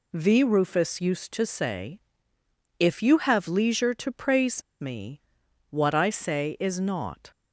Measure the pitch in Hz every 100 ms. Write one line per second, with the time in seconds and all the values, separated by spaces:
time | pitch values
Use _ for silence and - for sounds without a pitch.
0 | _ 165 165 233 277 208 185 185 165 -
1 | 180 180 - - 226 - 135 95 104 190
2 | _ _ _ _ _ _ _ _ 170 -
3 | 226 311 - 220 170 185 226 226 240 240
4 | - - - 262 254 - - _ 135 117
5 | 101 143 _ _ _ _ _ 147 147 151
6 | 190 - - 147 147 - 190 180 190 185
7 | 104 71 - _ _